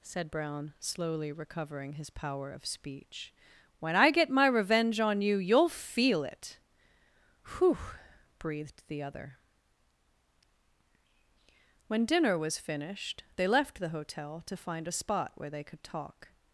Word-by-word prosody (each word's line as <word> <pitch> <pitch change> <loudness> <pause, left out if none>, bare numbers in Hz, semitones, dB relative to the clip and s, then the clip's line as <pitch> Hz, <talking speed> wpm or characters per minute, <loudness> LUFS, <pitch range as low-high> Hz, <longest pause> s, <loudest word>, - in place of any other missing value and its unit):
said 175 -4 -7
Brown, 150 -1 -6
slowly 160 -4 -3
recovering 145 -2 -9
his 150 -1 -11
power 140 -2 -7
of - - -15
speech. 140 -1 -9 0.5
"When 160 +2 -1
I 275 +7 +10
get 320 -2 +5
my 270 +1 +7
revenge 225 -2 +4
on 210 -2 +2
you, 205 0 +3
you'll 230 - +6
feel 255 -6 +2
it!" - - -11 1.0
"Whew!" 365 -2 +5 0.6
breathed 150 -3 -8
the 150 -1 -7
other. 140 -1 -11 2.5
When 225 +1 +1
dinner 295 - +4
was 155 -1 -2
finished, 155 +5 -7
they 185 0 +1
left 270 +1 +3
the 175 - -3
hotel 155 0 -9
to 195 - -7
find 170 -2 -7
a - - -6
spot 205 +4 -2
where - - -10
they 145 0 -9
could - - -19
talk. - - -11
170 Hz, 140 wpm, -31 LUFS, 150-225 Hz, 2.5 s, I